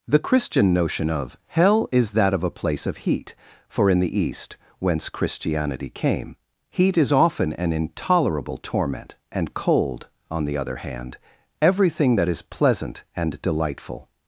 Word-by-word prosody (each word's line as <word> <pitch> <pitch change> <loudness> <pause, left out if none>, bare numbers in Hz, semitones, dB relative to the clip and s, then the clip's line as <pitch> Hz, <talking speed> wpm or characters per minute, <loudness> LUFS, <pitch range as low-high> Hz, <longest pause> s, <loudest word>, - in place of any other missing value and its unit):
The 150 - +5
Christian 150 - +3
notion 80 -2 0
of 70 -6 -4
Hell 200 +7 +4
is 125 -4 +3
that 100 -2 +3
of 95 -2 0
a 90 - 0
place - - -3
of - - -6
heat, - - -2 0.3
for 100 - +2
in 90 -2 +4
the 90 -1 0
East, - - -4 0.2
whence 85 -4 -1
Christianity 75 -4 -3
came, - - -2 0.4
heat 185 0 +2
is 150 -3 +4
often 135 - +3
an 85 0 -2
intolerable 80 - 0
torment, 70 -1 -4 0.2
and - - -3
cold, - - 0 0.2
on 80 -2 -2
the 75 0 -2
other 70 - -4
hand, 60 0 -9 0.4
everything 165 -7 +4
that 90 -6 +2
is 85 - -2
pleasant - - 0
and 80 -4 -3
delightful. 80 -2 -4
90 Hz, 155 wpm, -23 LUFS, -, 0.4 s, The